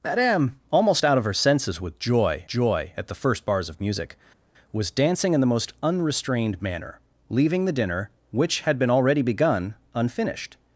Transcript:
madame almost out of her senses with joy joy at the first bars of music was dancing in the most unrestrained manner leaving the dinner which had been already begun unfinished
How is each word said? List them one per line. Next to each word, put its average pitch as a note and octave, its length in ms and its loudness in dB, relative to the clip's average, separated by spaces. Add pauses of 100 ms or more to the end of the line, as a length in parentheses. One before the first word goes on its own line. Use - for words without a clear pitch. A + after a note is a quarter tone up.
madame F3+ 540 0 (140)
almost F#3 340 4
out C#3+ 140 4
of A#2 80 0
her G#2 80 0
senses A#2+ 480 0
with F2 180 -8
joy G2+ 480 0
joy G2 480 0
at F2+ 120 -8
the - 80 -10
first - 280 -2
bars F#2+ 240 0
of - 120 -14
music G2 360 -4 (580)
was G#2+ 180 -4
dancing F3 420 2
in D3+ 60 4
the C3 80 2
most A#2 240 0 (100)
unrestrained C#3 800 -2
manner F2+ 380 -8 (300)
leaving D#3 340 0
the F#3+ 80 0
dinner G2+ 380 -2 (220)
which C#3 300 -2
had D3 160 0
been B2 120 0
already C3+ 320 2
begun A2+ 540 0 (200)
unfinished - 640 -4 (180)